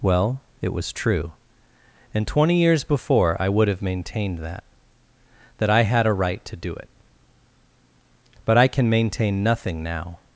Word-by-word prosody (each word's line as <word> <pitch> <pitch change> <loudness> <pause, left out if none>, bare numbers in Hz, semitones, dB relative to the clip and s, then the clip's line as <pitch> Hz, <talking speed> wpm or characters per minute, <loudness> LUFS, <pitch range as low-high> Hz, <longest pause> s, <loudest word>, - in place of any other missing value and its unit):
Well, 100 +7 +1 0.2
it - - -2
was - - -4
true; 85 -1 -2 0.8
and 110 0 -2
twenty 160 +7 +3
years 165 -4 +4
before 125 - +1
I 95 - 0
would 105 +2 +3
have 100 -1 -2
maintained 95 0 -4
that 80 +1 -10 1.0
that 110 - +1
I 110 +2 +6
had 115 +1 +2
a 110 - +3
right 95 -2 -2
to - - -11
do - - -8
it. - - -14 1.5
But 115 +1 +3
I 125 +2 +8
can 130 -3 +1
maintain 110 -3 +1
nothing 100 -8 -1
now. 85 +1 -7
105 Hz, 155 wpm, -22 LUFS, 90-115 Hz, 1.5 s, I